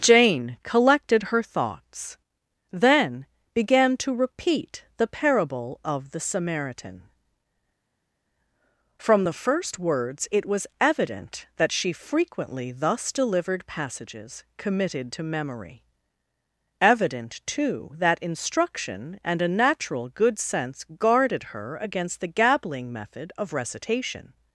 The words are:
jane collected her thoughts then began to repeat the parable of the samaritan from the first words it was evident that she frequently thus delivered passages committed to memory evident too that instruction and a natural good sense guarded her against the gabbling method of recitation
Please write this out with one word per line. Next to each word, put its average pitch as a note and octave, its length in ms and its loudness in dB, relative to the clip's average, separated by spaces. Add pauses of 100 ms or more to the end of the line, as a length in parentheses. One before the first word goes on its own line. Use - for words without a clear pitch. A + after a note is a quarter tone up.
jane F#3 600 6
collected A#3+ 600 4
her A#3 180 0
thoughts - 720 -6 (540)
then F#3 560 2 (260)
began B3+ 440 4
to C4+ 180 -2
repeat - 680 -2 (140)
the A3+ 80 2
parable D#3 800 0
of C#3 240 -4
the D#3+ 100 -8
samaritan C#3+ 840 -4 (1900)
from G3+ 280 4
the E3 100 0
first D4 460 -2
words C#3 520 -2
it G3+ 140 0
was G3+ 220 -4 (120)
evident C#3+ 680 0 (100)
that D#3+ 140 2
she - 200 -2
frequently C3+ 800 -4
thus D#3 400 -2
delivered F#3 540 0
passages A#2+ 760 -10 (140)
committed F3+ 540 -2
to - 100 -8
memory C#3 640 -6 (960)
evident F3+ 680 2
too G3+ 480 -4
that E3+ 240 2
instruction E3+ 1040 -4
and E3+ 180 -2
a F3 80 2
natural F#3 600 0
good A3 280 0
sense C3 480 -6 (140)
guarded A#3 560 2
her A2+ 220 -10
against F#3 420 -6
the F3 140 -6
gabbling F3+ 580 2
method A#2+ 480 -10
of F#3+ 140 -6
recitation D#3+ 800 -6 (220)